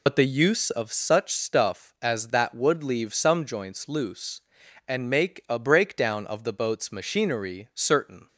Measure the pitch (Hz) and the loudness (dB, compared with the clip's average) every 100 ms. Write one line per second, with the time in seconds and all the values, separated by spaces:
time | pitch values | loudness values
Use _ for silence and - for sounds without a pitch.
0 | 139 139 135 135 170 226 - 117 107 - | 2 2 2 4 2 2 -2 -2 -4 -4
1 | - 170 - - - 139 104 92 - _ | 4 2 2 -6 0 2 2 -2 -16 _
2 | 120 117 113 123 117 113 135 165 143 120 | -2 -2 0 0 0 2 0 0 -2 -2
3 | 110 - 156 170 135 113 95 95 - 151 | -2 2 2 2 -2 -6 -8 -10 -8 -6
4 | 110 90 - - _ _ - - - 127 | -6 -6 -12 -12 _ _ -20 -20 -6 -6
5 | 123 139 180 - _ 120 123 156 202 - | 0 0 0 -6 _ -4 4 4 4 0
6 | 117 107 104 107 117 101 113 110 - 101 | -2 -2 -6 -6 -8 -2 -2 -2 -6 -8
7 | - 202 214 117 95 92 107 - - 147 | -4 -2 0 -2 -6 -10 -12 -4 2 2
8 | - 95 _ | 0 -18 _